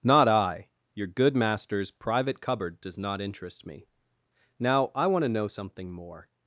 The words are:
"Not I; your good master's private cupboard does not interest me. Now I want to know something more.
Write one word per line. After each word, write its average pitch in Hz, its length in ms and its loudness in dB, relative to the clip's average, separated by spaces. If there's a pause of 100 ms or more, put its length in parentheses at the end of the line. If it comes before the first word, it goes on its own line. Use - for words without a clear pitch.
"Not 135 240 6
I; 98 420 2 (240)
your 104 140 -6
good 131 280 2
master's 107 560 0
private 127 500 -2
cupboard 95 400 -6
does 92 180 -12
not 98 220 -6
interest 98 460 -10
me. - 200 -16 (720)
Now 131 380 2
I 143 120 0
want 180 160 2
to 131 40 0
know 107 200 0
something 95 440 -10
more. 87 380 -14 (180)